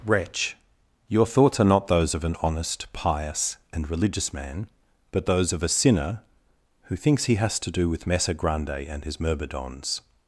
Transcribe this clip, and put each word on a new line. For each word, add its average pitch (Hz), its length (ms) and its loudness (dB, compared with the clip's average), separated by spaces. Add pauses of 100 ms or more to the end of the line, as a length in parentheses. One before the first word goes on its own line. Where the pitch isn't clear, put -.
Wretch, 104 520 -2 (500)
your 107 180 4
thoughts 135 340 4
are 107 60 6
not 98 220 6
those 82 280 2
of 80 100 -4
an 82 180 -2
honest, 80 500 -4
pious, 76 640 -4 (160)
and 78 160 -4
religious 82 440 -2
man, 71 360 -8 (420)
but 92 160 -2
those 90 260 2
of 82 100 -2
a 85 60 0
sinner 98 540 2 (600)
who 95 140 -6
thinks 151 280 2
he 120 120 2
has 104 220 -2
to - 120 -6
do 87 180 2
with 82 180 -2
Messer 90 260 0
Grande 78 360 -2
and 73 360 -8
his 78 140 -8
myrmidons." 71 840 -4 (260)